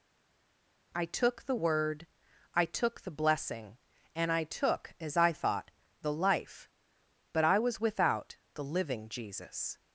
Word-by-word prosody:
I 175 0 +1
took 240 +8 +1
the 265 - 0
word, 155 -6 +1 0.5
I 175 0 +5
took 235 +8 -1
the 185 - -8
blessing, 140 -8 0 0.4
and 165 0 +1
I 165 0 +2
took, 160 - -1
as 160 -1 -5
I 170 0 +7
thought, 155 - -2 0.3
the 150 -1 -1
life, 180 +1 0 0.6
but 160 -1 +3
I 190 +6 +6
was 245 -1 0
without 215 -4 +1 0.2
the 145 - -5
living 135 -9 -2
Jesus. 110 -4 -5
165 Hz, 140 wpm, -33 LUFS, 150-185 Hz, 0.6 s, I